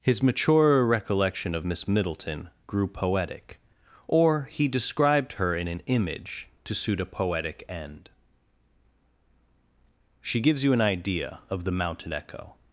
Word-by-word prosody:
His 130 0 +1
maturer 145 +1 +5
recollection 100 -6 0
of 80 +1 -4
Miss 90 +2 -3
Middleton 90 -4 -2 0.2
grew 100 -1 -1
poetic, 95 -1 -4 0.5
or 160 -3 +4
he 150 0 -1
described 140 +2 +2
her 90 -4 -1
in 85 0 -3
an 85 +1 -6
image 115 -10 -3 0.2
to - - -6
suit 100 -3 0
a - - -2
poetic 90 -4 -4
end: 75 -5 -11 2.1
"She 120 - -1
gives 145 +2 +3
you 140 -1 +5
an 120 - +3
idea 95 -3 -1
of 95 -2 -5
the 95 - -1
Mountain 90 -2 -4
Echo. - - -10
100 Hz, 135 wpm, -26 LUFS, 90-130 Hz, 2.1 s, maturer